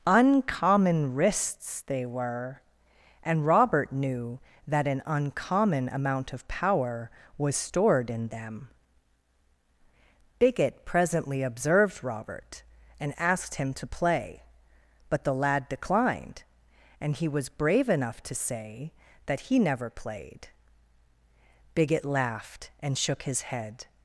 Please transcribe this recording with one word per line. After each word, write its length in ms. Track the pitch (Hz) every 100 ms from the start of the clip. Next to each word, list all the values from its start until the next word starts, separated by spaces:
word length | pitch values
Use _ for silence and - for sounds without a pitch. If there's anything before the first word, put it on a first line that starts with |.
| -
Uncommon 1040 | 208 262 277 262 - 175 202 185 165 139
wrists 720 | 127 190 - - - - -
they 220 | - 135 123
were, 560 | 123 123 120 123 135 _ _ _ _ _ _
and 220 | - 160
Robert 460 | 151 185 233 151 -
knew 480 | 135 135 123 117 123 - _ -
that 200 | 147 143
an 160 | 135
uncommon 840 | - 147 143 - - 185 214 143 127
amount 440 | 135 139 135 131
of 140 | 131 -
power 640 | - 180 190 123 117 113 - - -
was 180 | 143
stored 540 | 131 - 175 214 143 120
in 200 | 113 113
them. 400 | 113 113 110 131 _ _ _ _ _ _ _ _ _ _ _ _ _ _ _ _ _
Bigot 460 | 247 247 135 -
presently 580 | - 170 175 165 139 135
observed 600 | 131 120 147 185 208 -
Robert, 600 | 127 110 107 92 - - - - - -
and 140 | 147 -
asked 380 | 175 180 -
him 200 | - 135
to 120 | 131 -
play, 540 | - 175 156 101 - - _ _ _ _ _ -
but 140 | 151
the 120 | 151
lad 340 | 131 143 139 131
declined, 760 | 131 - 196 240 98 - - _ _ _ _ _ _
and 160 | 147
he 120 | 143 160
was 220 | 143 131
brave 400 | - 151 220 262
enough 340 | 160 123 -
to 100 | -
say 580 | 135 - 117 107 113 156 _ _ _ -
that 120 | 139
he 180 | - 262
never 320 | 180 127 117
played. 560 | - 113 104 67 - - _ _ _ _ _ _ _ _ _ _ _ -
Bigot 300 | - 151 156
laughed 680 | 143 139 123 113 - - - _
and 180 | 147 131
shook 260 | - 139
his 200 | - 127
head. 440 | - 123 107 113 - _